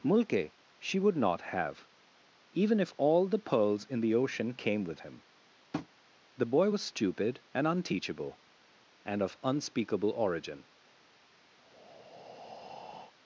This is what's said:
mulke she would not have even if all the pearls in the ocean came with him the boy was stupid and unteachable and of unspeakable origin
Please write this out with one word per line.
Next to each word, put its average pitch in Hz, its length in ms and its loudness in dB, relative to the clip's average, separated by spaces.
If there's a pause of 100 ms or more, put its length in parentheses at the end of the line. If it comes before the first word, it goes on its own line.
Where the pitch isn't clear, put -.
mulke 135 500 2 (260)
she - 200 -2
would 190 180 4
not 95 240 2
have 80 460 -4 (640)
even 208 280 4
if 175 160 -2
all 165 300 4
the 202 120 0
pearls 104 460 2
in 120 160 -2
the 113 120 2
ocean 123 400 0
came 107 300 -2
with 82 180 -8
him 67 240 -16 (1160)
the 123 80 0
boy 147 240 4
was 208 140 0
stupid 104 580 -2 (140)
and 139 120 0
unteachable 92 760 -4 (640)
and 104 160 -2
of 95 200 -2
unspeakable 113 680 0
origin 82 580 -2 (2500)